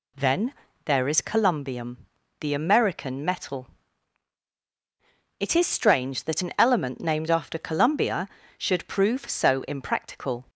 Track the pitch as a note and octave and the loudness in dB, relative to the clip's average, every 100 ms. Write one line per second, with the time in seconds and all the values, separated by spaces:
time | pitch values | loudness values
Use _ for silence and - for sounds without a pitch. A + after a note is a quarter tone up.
0 | _ - C3+ D3 A#3+ - _ _ - C#3 | _ -2 0 2 -2 -6 _ _ 0 0
1 | C3 D#3 - A3 G#3 D3+ C3+ B2 A#2+ B2 | 2 -2 0 2 2 0 -6 -6 -8 -10
2 | - _ _ _ D3+ C#3+ D#3+ A3 A3 - | -18 _ _ _ -4 -2 4 4 4 -2
3 | C3+ C3 D#3 F#3 - C3+ B2+ _ _ _ | -6 -4 -4 -6 -8 -10 -10 _ _ _
4 | _ _ _ _ _ _ _ _ _ _ | _ _ _ _ _ _ _ _ _ _
5 | _ _ _ _ G3+ E4 F4 - A3 C#3+ | _ _ _ _ 0 2 0 2 4 4
6 | B2+ C3 - D#3 F3+ - A#3+ A#3 B2+ - | 2 -4 -4 -4 -2 2 4 4 0 -2
7 | E3 D#3 D#3+ E3 - D#3+ - D#3+ A#3 D4 | -2 -2 0 0 0 -8 -4 2 2 2
8 | A#2+ A#2 G3 - - _ - F3 - - | 0 -2 -6 -12 -20 _ -2 -2 -2 0
9 | G3+ B3+ - - D3+ C3+ - C#3+ - - | 2 0 -4 2 2 2 -2 -8 -4 -4
10 | - - C#3 A#2+ - | -4 -8 -4 -4 -8